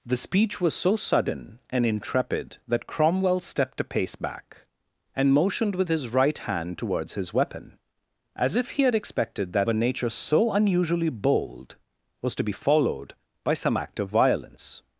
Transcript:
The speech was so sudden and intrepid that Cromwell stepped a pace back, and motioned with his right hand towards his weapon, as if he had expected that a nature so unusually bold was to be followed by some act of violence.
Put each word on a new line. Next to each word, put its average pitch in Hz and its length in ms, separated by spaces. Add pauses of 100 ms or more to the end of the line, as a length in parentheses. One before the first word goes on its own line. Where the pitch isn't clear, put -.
The 120 140
speech 208 420
was 175 140
so 196 220
sudden 107 640 (100)
and 123 160
intrepid 107 720 (100)
that 117 200
Cromwell 185 520
stepped - 420
a - 20
pace - 320
back, - 500 (500)
and 135 160
motioned 190 440
with 180 140
his 156 200
right 131 280
hand 87 420
towards 87 340
his 98 220
weapon, 85 420 (580)
as 139 200
if 247 160
he 277 120
had 247 120
expected 110 580
that 98 160
a 113 60
nature 117 360
so 196 400
unusually 175 600
bold 87 680 (460)
was 123 120
to 117 100
be 107 80
followed 95 600 (300)
by 147 100
some 139 220
act 87 260
of 98 80
violence. 107 720 (200)